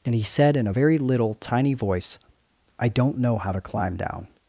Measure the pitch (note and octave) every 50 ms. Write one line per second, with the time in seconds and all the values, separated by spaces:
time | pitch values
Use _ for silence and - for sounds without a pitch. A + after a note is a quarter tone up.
0 | _ C3 A#2 A2+ G#2+ - - - D3 D3 C#3+ C3+ A2+ G2+ F#2+ B2+ C#3 D#3 D#3+ D3+
1 | C3+ B2+ C3 A#2+ A#2 A2 G#2+ _ - - B2+ B2 C3+ C#3 C3+ B2+ A2+ G2 F#2 F2+
2 | - - - - _ _ _ _ _ _ _ _ _ _ _ - A#2+ A#2 G2+ C3
3 | B2 C#3 - C3 B2 A#2+ A#2 G#2+ G2 G2 F#2 F#2+ - - - G#2+ G2 F#2 F2+ F2+
4 | - - - - G2 - _ _ _